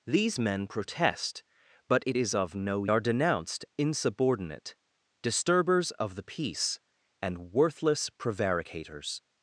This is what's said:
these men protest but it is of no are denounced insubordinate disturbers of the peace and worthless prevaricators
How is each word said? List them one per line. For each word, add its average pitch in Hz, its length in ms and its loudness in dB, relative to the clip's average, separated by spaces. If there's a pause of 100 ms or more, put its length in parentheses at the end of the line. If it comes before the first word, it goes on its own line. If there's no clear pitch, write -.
these 208 340 2
men 98 260 0
protest - 760 -2 (440)
but 127 200 4
it 127 100 0
is 113 180 0
of 95 220 0
no 101 340 0
are 110 120 4
denounced 117 640 0 (100)
insubordinate 127 1000 0 (460)
disturbers 175 760 2
of 98 160 -2
the 95 80 -10
peace - 560 -4 (420)
and 87 300 -6
worthless 151 580 2
prevaricators 85 1120 -2 (200)